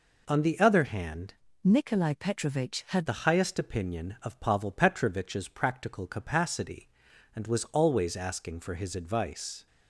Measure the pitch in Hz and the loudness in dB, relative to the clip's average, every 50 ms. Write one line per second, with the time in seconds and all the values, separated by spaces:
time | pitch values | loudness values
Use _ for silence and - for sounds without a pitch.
0 | _ _ _ _ _ - 147 147 151 165 156 - 190 226 202 180 131 - 117 101 | _ _ _ _ _ 0 2 2 4 2 4 6 6 8 8 6 4 4 -2 -6
1 | 85 82 80 80 92 - _ _ _ - - _ - 185 208 294 - - 226 196 | -6 -6 -8 -8 -10 -12 _ _ _ -20 -20 _ 4 6 6 6 4 2 0 2
2 | 170 156 147 _ - 190 202 - - 147 135 139 127 123 - - - - - 190 | 2 0 0 _ -2 -4 -4 -2 -4 -2 -2 -2 -4 -4 -6 -10 -8 -2 -2 -2
3 | 165 - 113 - - 160 165 185 185 - - - 151 - - 117 95 90 87 80 | 0 -2 -4 0 2 2 4 4 2 0 -2 -4 -4 -2 -4 -2 -2 -2 -4 -6
4 | 80 92 104 - - 113 - _ - 117 104 101 104 101 - - 170 185 - - | -6 -8 -10 -10 -12 -12 -12 _ 0 0 0 2 0 -6 0 2 2 2 2 2
5 | - 110 87 95 92 - - 101 90 - _ - - 131 123 - - 117 - - | -2 0 0 -2 -6 -4 -6 -6 -6 -8 _ -2 -2 -2 -2 -4 -12 -12 -10 -10
6 | 95 - - 110 - - 139 160 175 - - - 95 82 90 - - _ _ _ | -10 -8 -8 -10 -8 -2 -2 0 0 -2 -4 -6 -6 -8 -8 -16 -18 _ _ _
7 | _ _ - - _ _ _ 117 104 107 117 113 - - - 151 160 165 135 107 | _ _ -20 -20 _ _ _ -10 -4 -2 -2 -2 -2 -2 0 2 4 4 4 2
8 | 90 85 - 95 90 92 - - - - 82 85 - - 87 80 98 90 85 95 | 0 0 -2 -6 -6 -6 -6 -8 -10 -10 -10 -10 -8 -8 -6 -6 -6 -6 -6 -8
9 | 85 82 110 117 101 76 - - - - - - - _ _ _ _ | -6 -2 -2 -2 -2 -2 -6 -10 -12 -12 -12 -14 -18 _ _ _ _